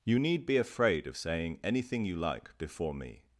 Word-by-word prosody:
"You 120 +1 +4
need 160 +4 +2
be 135 0 +5
afraid 120 - +3
of - - -9
saying 80 0 -3
anything 125 -2 0
you 90 -3 -3
like 85 0 -4
before 80 -3 -5
me. 65 -3 -12
100 Hz, 195 wpm, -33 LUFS, 80-125 Hz, -, be